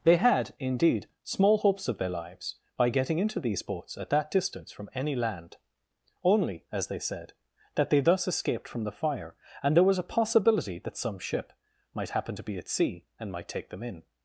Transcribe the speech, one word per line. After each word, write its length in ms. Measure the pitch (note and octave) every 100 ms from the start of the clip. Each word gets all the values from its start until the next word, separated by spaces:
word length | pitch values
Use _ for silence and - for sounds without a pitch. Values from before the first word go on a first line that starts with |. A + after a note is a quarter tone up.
They 140 | E3 E3+
had, 360 | A#3 D#3+ A2+ -
indeed, 480 | C3 B2+ E3 A2+ - _
small 360 | - - G3 G#3+
hopes 300 | G#3 G3 -
of 100 | G#2+
their 120 | F#2
lives 460 | F2 E2+ F#2+ - - _ -
by 140 | B2
getting 280 | C3 C3 D#3+
into 220 | G#3 -
these 220 | B2+ G2
boats 360 | - F2+ - -
at 120 | F#2+
that 220 | D3 D3
distance 400 | - - - -
from 180 | - G2+
any 200 | B2+ D3
land; 440 | C3 A#2 F2+ E2+ - _ _ _ _ _ _
only, 420 | F3+ G#3+ C3 E2+ _
as 160 | G#2 F2+
they 120 | F#2+
said, 340 | - F2+ E2+ _ _ _ _
that 160 | - C#3+
they 120 | C#3+
thus 260 | C#3 F#3 -
escaped 400 | - - A#2 -
from 160 | B2
the 80 | G#2+
fire, 440 | - D#3 B2+ E2 _ - -
and 120 | C#3+ D#3
there 120 | F#3
was 100 | F#3
a 140 | -
possibility 680 | - A3 A3+ G#3+ G#3+ G2+ F2
that 180 | - -
some 200 | A2+ G2
ship 340 | - - - _ _ _ _ G#2+
might 160 | G2
happen 240 | A#2 -
to 100 | G#2+
be 140 | G#2+ F#2+
at 100 | -
sea, 380 | - D#3+ F2 _ _
and 140 | G#2
might 160 | F2+ -
take 220 | F#2+ -
them 140 | G2+
in. 200 | A#2+ E2+ _ _